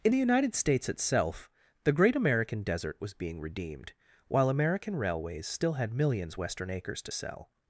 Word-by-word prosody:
In 220 - +6
the 255 - +5
United 255 -1 +4
States 135 -5 +2
itself - - 0 0.3
the 150 - +5
'Great 190 - +6
American 115 - +2
desert' 80 -4 -4
was 100 0 -7
being 85 -4 -8
redeemed, 80 -3 -9 0.4
while 130 +1 +4
American 170 +9 +1
railways 85 - -3
still 165 -1 0
had 120 -6 -3
millions 120 - 0
western 90 +1 -5
acres 95 -1 -6
to - - -10
sell. - - -7
115 Hz, 170 wpm, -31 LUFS, -, 0.4 s, In